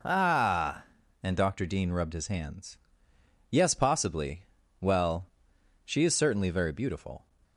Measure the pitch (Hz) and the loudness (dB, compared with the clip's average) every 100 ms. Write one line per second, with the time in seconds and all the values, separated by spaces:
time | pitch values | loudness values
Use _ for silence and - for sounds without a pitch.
0 | - 185 180 156 110 87 76 71 - _ | 0 2 4 4 4 2 0 -6 -18 _
1 | _ _ 95 92 98 - 90 95 90 87 | _ _ -4 2 0 0 -2 0 0 0
2 | 82 80 - 95 76 92 - - _ _ | -2 -4 -6 -6 -6 -12 -18 -20 _ _
3 | _ _ _ _ _ 139 180 - 135 147 | _ _ _ _ _ 2 2 2 2 2
4 | 98 78 71 80 - _ _ _ 92 92 | -2 -4 -6 -8 -16 _ _ _ 2 2
5 | 87 82 92 _ _ _ _ _ - 131 | 2 -2 -8 _ _ _ _ _ -6 0
6 | 165 - 151 101 92 87 82 71 131 80 | 2 2 2 2 0 0 -2 -2 -6 -6
7 | - - _ _ _ | -10 -16 _ _ _